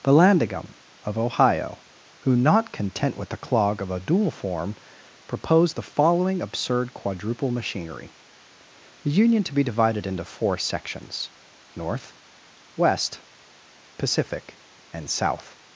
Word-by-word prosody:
Vallandigham, 170 +6 +5 0.3
of 105 +1 -5
Ohio, 120 +2 +2 0.4
who, 130 -2 +3
not 205 - +4
content 100 -2 -2
with - - -8
the - - -6
clog 105 -2 +1
of 95 -1 -5
a 90 - -3
dual 175 - +2
form, 90 +1 -5 0.5
proposed 165 0 +3
the - - -5
following 175 +4 +2
absurd 125 0 -2
quadruple 110 +7 -4
machinery: 95 -9 -6 0.9
The 145 - 0
Union 220 +5 +5
to 155 - -6
be 140 0 +4
divided 110 -4 +1
into 95 -3 -5
four 80 - -2
sections: - - -4 0.5
North, - - -6 0.6
West, - - +1 0.8
Pacific, - - -2 0.3
and 80 -3 -10
South. - - -2
125 Hz, 120 wpm, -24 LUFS, 100-165 Hz, 0.9 s, Vallandigham